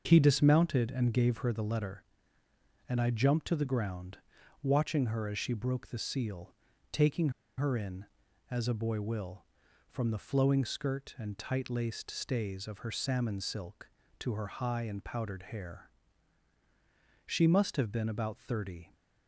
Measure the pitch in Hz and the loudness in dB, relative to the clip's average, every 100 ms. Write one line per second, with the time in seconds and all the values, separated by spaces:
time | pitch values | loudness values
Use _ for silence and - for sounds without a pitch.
0 | - 165 143 - 143 156 170 131 117 120 | 8 8 8 6 6 6 4 0 0 0
1 | 123 117 120 117 123 110 107 113 101 98 | 2 4 2 2 -2 -2 -2 -2 -4 -8
2 | _ _ _ _ _ _ _ _ - 123 | _ _ _ _ _ _ _ _ -4 0
3 | 120 113 131 156 - 156 139 127 101 90 | 0 4 4 4 0 -2 0 0 -2 -6
4 | 90 95 _ - - _ 135 139 151 156 | -10 -14 _ -20 -20 _ 0 2 2 0
5 | 120 113 107 104 - 113 127 127 - 117 | 0 -2 -4 -4 -4 -2 -2 -4 -4 -8
6 | - 139 113 90 90 _ _ _ _ - | -6 -4 -4 -6 -12 _ _ _ _ 2
7 | 151 - 156 - _ - 143 120 101 92 | 2 4 -2 -2 _ -4 -2 -2 -4 -8
8 | 101 _ _ _ _ 123 117 110 113 110 | -12 _ _ _ _ -2 -2 0 0 0
9 | 104 110 92 92 _ _ _ _ _ - | -2 -4 -4 -10 _ _ _ _ _ -2
10 | 117 110 - 135 135 139 127 - 139 135 | 0 -2 0 2 4 4 0 -2 -4 -4
11 | - - 107 101 - 131 127 120 117 - | -8 -8 -8 -8 -4 -4 -2 -2 -2 -6
12 | - - - 123 104 95 104 104 117 - | -10 -10 -4 -2 -2 -6 -10 -8 -6 -4
13 | - 127 117 98 - 107 90 - - _ | -2 0 0 -2 -4 -6 -8 -14 -20 _
14 | _ _ 131 107 101 - 123 120 117 101 | _ _ -4 -2 -4 -4 -4 -2 -4 -6
15 | - 120 107 95 - 110 87 85 - _ | -6 -6 -4 -6 -8 -8 -8 -12 -18 _
16 | _ _ _ _ _ _ _ _ _ _ | _ _ _ _ _ _ _ _ _ _
17 | _ _ - - 165 180 202 - 113 113 | _ _ -8 4 6 6 2 0 -2 -2
18 | 110 107 110 107 - 113 95 87 80 _ | -2 -2 -4 -6 -4 -4 -4 -10 -14 _
19 | _ _ | _ _